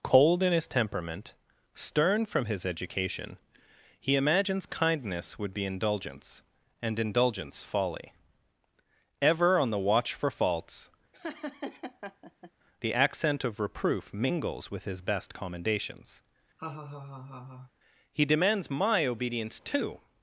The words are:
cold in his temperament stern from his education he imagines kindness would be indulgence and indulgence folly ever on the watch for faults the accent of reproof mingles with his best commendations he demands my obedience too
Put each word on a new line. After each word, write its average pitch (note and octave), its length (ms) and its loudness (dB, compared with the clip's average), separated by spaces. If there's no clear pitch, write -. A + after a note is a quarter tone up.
cold D#3+ 380 6
in F#3 100 2
his E3 160 0
temperament F2+ 680 -2
stern G3 500 2
from C#3 200 0
his G2+ 200 -2
education F#2 720 -4
he C#3 160 2
imagines F#3 500 2
kindness B2+ 720 -2
would G2+ 160 -4
be G2+ 100 -2
indulgence F#2+ 800 -4
and A2 160 -2
indulgence G#2+ 640 0
folly - 520 -2
ever E3 380 4
on C3 100 4
the G#2 100 0
watch G#2 360 4
for C#3 160 0
faults - 580 -2
the - 140 -2
accent C#3 500 2
of A2+ 160 -4
reproof A2 540 -2
mingles G#2+ 580 -2
with F#2+ 140 -6
his F#2 160 -4
best G2 340 -4
commendations F2+ 880 -4
he D3 140 2
demands E3+ 460 2
my F3+ 340 2
obedience A#2 540 -2
too C#3+ 400 -4